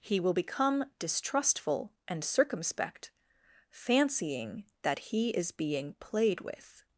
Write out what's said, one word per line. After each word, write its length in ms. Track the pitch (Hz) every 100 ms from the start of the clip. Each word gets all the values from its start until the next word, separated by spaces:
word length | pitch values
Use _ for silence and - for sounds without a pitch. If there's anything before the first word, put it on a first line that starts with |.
He 160 | - 202
will 140 | 180
become 520 | 180 175 - 269 277 269 _
distrustful 960 | 165 - - 277 - - - 143 - _ -
and 160 | 170
circumspect, 880 | - - 285 175 - - - - - _ _ _ _ - _
fancying 960 | - - 254 277 - 156 131 113 139 - _
that 160 | - 143
he 320 | - 220 233
is 200 | - 170
being 440 | - 156 143 143 -
played 400 | - 214 226 180
with. 440 | - - - - _